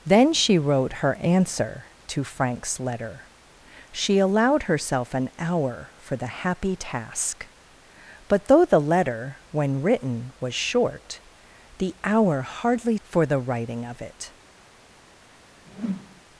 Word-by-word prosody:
Then 245 - +7
she 220 - +6
wrote 140 -4 +1
her 135 -2 0
answer 180 0 0 0.2
to 145 - -3
Frank's 125 -2 -3
letter. 120 -3 -8 0.6
She 200 - +1
allowed 220 +9 +4
herself 140 - -1
an 130 -1 -2
hour 165 -7 -3
for 135 - -7
the 125 -2 -9
happy 185 +1 -2
task; 120 -10 -5 0.8
but 200 0 +2
though 300 +6 +9
the 295 - +5
letter, 145 -5 0
when 140 -2 -1
written, 130 - -1
was 125 -1 -6
short, 245 - -1 0.6
the 185 -2 -4
hour 205 -10 +3
hardly 235 - -1
for 170 -3 +1
the 140 -2 0
writing 120 -2 -5
of 120 0 -12
it. - - -13
150 Hz, 120 wpm, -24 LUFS, 130-195 Hz, 0.8 s, though